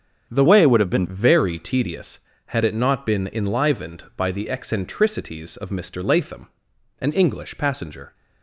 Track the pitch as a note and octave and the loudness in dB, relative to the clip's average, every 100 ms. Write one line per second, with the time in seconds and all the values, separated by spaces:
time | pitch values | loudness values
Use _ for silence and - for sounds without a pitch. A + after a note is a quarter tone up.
0 | _ _ _ B2 C#3 G#3 D3+ A#2 F#2+ F#2 | _ _ _ 2 6 6 6 4 4 2
1 | F2+ F#2 A#2+ E3 G2 E2 - B2+ F#2+ D2 | 0 2 4 4 2 -4 -2 -2 -2 -6
2 | - - _ _ _ A#2 A2 G#2+ B2+ C3 | -12 -16 _ _ _ 0 0 2 0 0
3 | - G#2 F#2+ A2 G2+ A#2 D3+ C#3 E2 E2+ | 0 0 0 -2 0 0 0 0 -4 -12
4 | - - F#2+ F#2+ A2 B2 - G#2 F2+ - | -16 -4 -2 -2 -4 -6 -4 -4 -4 0
5 | G#3+ - - D#2+ D#2+ - F#2+ F#2+ - F#2 | 0 0 -8 -12 -12 -10 -6 -6 -6 -6
6 | F#2+ E3 - A#1+ - _ _ _ _ _ | 0 0 0 -14 -18 _ _ _ _ _
7 | - D3+ F3 F2+ D2+ - C#3+ C3 D#2+ C#2 | -2 2 2 0 -10 -4 -4 -4 -8 -12
8 | C2 _ _ _ | -18 _ _ _